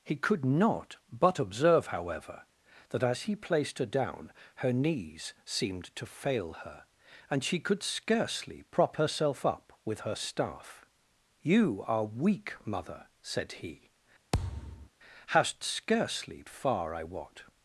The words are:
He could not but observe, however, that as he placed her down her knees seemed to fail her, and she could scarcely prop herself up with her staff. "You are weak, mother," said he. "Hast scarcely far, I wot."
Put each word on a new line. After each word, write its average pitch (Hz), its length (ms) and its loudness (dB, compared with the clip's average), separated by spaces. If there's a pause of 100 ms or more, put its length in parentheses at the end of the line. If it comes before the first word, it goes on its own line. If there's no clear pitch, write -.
He 156 120 -2
could 156 280 2
not 151 540 4 (140)
but 170 280 4
observe, 135 480 4
however, 87 580 -6 (440)
that - 140 0
as 123 200 0
he 208 120 -2
placed 156 440 0
her 135 60 2
down 117 460 -2 (260)
her 127 160 2
knees 123 600 -2 (120)
seemed 95 500 -6
to 117 100 -8
fail 104 480 -4
her, - 320 -14 (440)
and 139 140 0
she 180 160 0
could - 240 0
scarcely - 800 -2
prop - 340 4
herself 151 480 0
up - 280 -2 (120)
with 107 160 -4
her 107 140 -4
staff. - 680 -6 (540)
"You 156 480 4
are 110 180 2
weak, 127 500 0 (100)
mother," 90 420 -6 (140)
said - 320 -4
he. - 360 -12 (1400)
"Hast - 340 2
scarcely - 840 -2
far, 90 460 -2
I 82 100 -6
wot." 82 400 -10 (200)